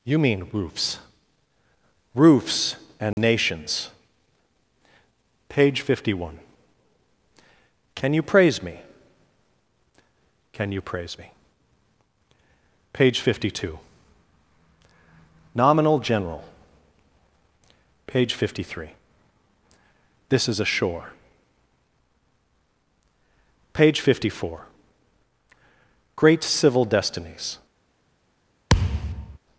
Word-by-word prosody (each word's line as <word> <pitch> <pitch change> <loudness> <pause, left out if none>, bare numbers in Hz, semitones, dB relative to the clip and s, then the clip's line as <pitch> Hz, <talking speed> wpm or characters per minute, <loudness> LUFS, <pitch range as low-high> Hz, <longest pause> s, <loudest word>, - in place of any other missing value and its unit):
You 140 +5 0
mean 110 - +1
roofs. 95 -8 -4 1.1
Roofs 145 -2 +5 0.2
and 105 0 -4
nations. 110 -9 0 1.6
PAGE 140 -2 +3
fifty 135 -6 -1
one. 85 -3 -10 1.6
Can 135 +2 -2
you 160 - +2
praise 165 - +4
me. 85 -1 -13 1.7
Can 100 -2 -5
you 95 -1 -6
praise 90 -2 -9
me. - - -21 1.6
PAGE 130 -3 +3
fifty 105 -5 -1
two. 80 -5 -8 1.8
Nominal 150 +4 +4
general. 100 - -3 1.6
PAGE 125 -2 0
fifty - - -4
three. - - -12 1.4
This - - +2
is - - -2
a - - -1
shore. 85 -1 -2 2.6
PAGE 155 -1 +5
fifty 135 -4 +1
four. - - -10 1.5
Great 155 +1 +5
civil 150 -5 +3
destinies. 60 - -3
120 Hz, 70 wpm, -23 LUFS, 95-145 Hz, 2.6 s, Roofs